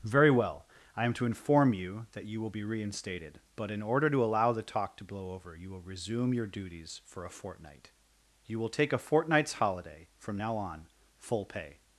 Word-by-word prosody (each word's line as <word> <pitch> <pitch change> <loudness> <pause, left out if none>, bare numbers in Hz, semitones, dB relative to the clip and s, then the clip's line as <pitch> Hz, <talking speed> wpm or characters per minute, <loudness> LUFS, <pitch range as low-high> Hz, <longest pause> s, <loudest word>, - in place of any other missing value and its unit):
"Very 140 +7 +8
well. 120 -3 +2 0.3
I 115 - +1
am 120 - +2
to 125 - -2
inform 140 +3 +5
you 100 +4 -8
that 105 -1 -11
you 110 +1 -6
will 110 - -4
be 105 0 -7
reinstated; 100 -7 -6 0.2
but 110 -3 -6
in 105 0 -5
order 130 +8 +3
to 135 -4 +4
allow 110 +1 +4
the 110 -2 -4
talk 100 - -4
to - - -14
blow 95 -1 -10
over 90 -3 -13
you 90 +3 -14
will 95 -1 -13
resume 100 +7 -2
your 115 -3 -1
duties 90 -5 -11
for - - -13
a - - -10
fortnight. - - -15 0.6
You 115 +1 -5
will 115 0 -2
take 150 +4 +2
a - - +4
fortnight's 155 +2 +3
holiday 85 -4 -2
from 105 -2 -7
now 110 +2 -2
on 85 -6 -7 0.3
full - - -3
pay." - - -11
110 Hz, 205 wpm, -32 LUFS, 95-120 Hz, 0.6 s, Very